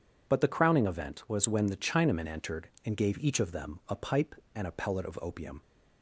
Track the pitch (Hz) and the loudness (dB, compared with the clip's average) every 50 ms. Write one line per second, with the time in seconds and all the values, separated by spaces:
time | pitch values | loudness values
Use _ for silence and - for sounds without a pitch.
0 | _ _ _ _ _ _ 139 127 - 139 - - 165 165 165 147 110 95 85 82 | _ _ _ _ _ _ 2 4 4 0 4 4 4 6 6 6 4 2 0 -2
1 | 76 69 - - - - 110 104 - 113 107 107 104 101 98 95 - - - 165 | -6 -8 -10 -12 -6 -4 0 0 0 2 2 2 4 2 0 -2 -4 0 2 4
2 | 170 151 95 82 82 78 80 80 - - 82 80 - - _ - _ 113 104 - | 4 4 2 0 -2 -6 -6 -8 -6 -6 -8 -8 -8 -14 _ -10 _ -6 0 0
3 | 107 101 101 - 143 147 135 - 110 90 90 82 73 78 76 - _ - 104 - | 2 0 0 0 0 0 2 2 -2 0 -2 -8 -8 -8 -12 -12 _ -8 -8 -6
4 | - - 139 139 156 - - - _ _ _ 110 98 87 - - - 104 98 95 | -2 0 0 0 0 0 -6 -20 _ _ _ -6 -6 -6 -6 -4 -4 -2 -2 -2
5 | 87 85 82 - - 87 - - 78 67 69 76 _ _ _ _ _ _ _ _ | -4 -6 -8 -8 -8 -8 -8 -8 -12 -12 -12 -14 _ _ _ _ _ _ _ _